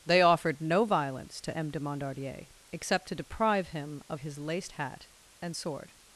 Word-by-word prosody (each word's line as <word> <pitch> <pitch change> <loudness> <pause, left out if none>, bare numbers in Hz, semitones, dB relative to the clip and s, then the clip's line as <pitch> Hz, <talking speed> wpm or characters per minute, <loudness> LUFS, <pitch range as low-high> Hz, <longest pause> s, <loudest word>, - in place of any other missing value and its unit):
They 175 +1 +9
offered 165 -3 +6
no 170 +8 +5
violence 140 - 0
to - - -6
M. 160 -2 -3
de 160 - -4
Mondardier 140 -2 -6 0.2
except 180 +3 0
to - - -4
deprive 210 -5 +2
him 150 -3 -8
of 160 -3 -6
his 150 -2 -8
laced 160 +6 -4
hat - - -7 0.3
and 170 -2 -5
sword. - - -6
160 Hz, 175 wpm, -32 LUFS, 145-175 Hz, 0.3 s, They